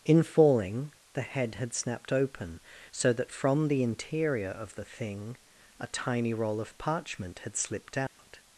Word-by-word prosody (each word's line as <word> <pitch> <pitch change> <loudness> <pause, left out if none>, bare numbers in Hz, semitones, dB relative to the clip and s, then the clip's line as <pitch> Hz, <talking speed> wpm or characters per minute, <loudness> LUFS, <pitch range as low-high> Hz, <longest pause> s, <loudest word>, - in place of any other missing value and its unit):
In 160 +1 +8
falling 145 - +5 0.2
the 135 - -2
head 120 -2 -3
had 120 +3 -5
snapped 120 -3 -3
open 130 -11 -1 0.3
so 125 - +4
that 125 +2 -4
from 145 +2 +3
the 140 -3 +3
interior 125 -2 -1
of 110 -2 -10
the 105 - -9
thing 105 +2 -9 0.4
a - - -7
tiny 120 -2 -1
roll 110 -1 -1
of 110 - -9
parchment 155 - -4
had - - -10
slipped - - -3
out. 135 0 -5
125 Hz, 160 wpm, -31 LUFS, 110-140 Hz, 0.4 s, In